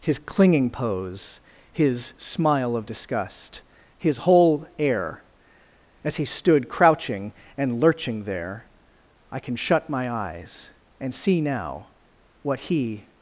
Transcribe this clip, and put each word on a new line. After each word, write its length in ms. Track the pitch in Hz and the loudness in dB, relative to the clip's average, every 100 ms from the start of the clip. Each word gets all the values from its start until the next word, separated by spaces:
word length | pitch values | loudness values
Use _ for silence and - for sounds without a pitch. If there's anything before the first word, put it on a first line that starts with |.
His 160 | - 139 | -2 -2
clinging 540 | - - 190 156 127 | -2 4 6 6 0
pose, 680 | - 120 95 92 98 - - _ - _ | -2 -4 -4 -6 -10 -12 -16 _ -20 _
his 420 | - 147 120 - - | 0 0 0 -6 -12
smile 580 | - - 160 143 123 | -8 0 2 2 0
of 120 | 117 107 | -4 -6
disgust, 760 | 110 - 120 95 - - - _ _ _ _ | -12 -6 -4 -4 -10 -16 -16 _ _ _ _
his 220 | 165 131 | -2 0
whole 500 | 180 180 170 151 156 - | 6 8 8 4 -4 -2
air, 460 | 147 110 85 82 _ _ _ _ _ _ _ _ | 0 0 -2 -8 _ _ _ _ _ _ _ _
as 140 | 151 - | -6 -4
he 60 | |
stood 440 | 147 - 180 151 120 | -6 0 4 4 2
crouching 680 | - 170 151 - 101 104 - - - | 6 6 6 -2 -6 -8 -14 -16 -4
and 220 | 135 117 | -2 4
lurching 440 | 156 160 - 110 | 4 4 -4 -6
there, 440 | 101 92 87 104 - _ _ _ _ _ _ | -4 -6 -6 -10 -16 _ _ _ _ _ _
I 80 | 139 | -10
can 160 | - 117 | -6 -6
shut 340 | - 165 - | 0 0 0
my 180 | 135 123 | -6 -4
eyes, 640 | 117 95 80 92 - - _ _ _ | -4 -6 -8 -12 -14 -16 _ _ _
and 140 | 131 | -8
see 280 | 123 - 175 | -2 0 0
now. 460 | 147 127 80 71 - _ _ _ _ _ | 0 -4 -6 -10 -16 _ _ _ _ _
What 160 | 143 131 | -6 -6
he 480 | - 165 120 104 - _ | -2 -2 -2 -6 -14 _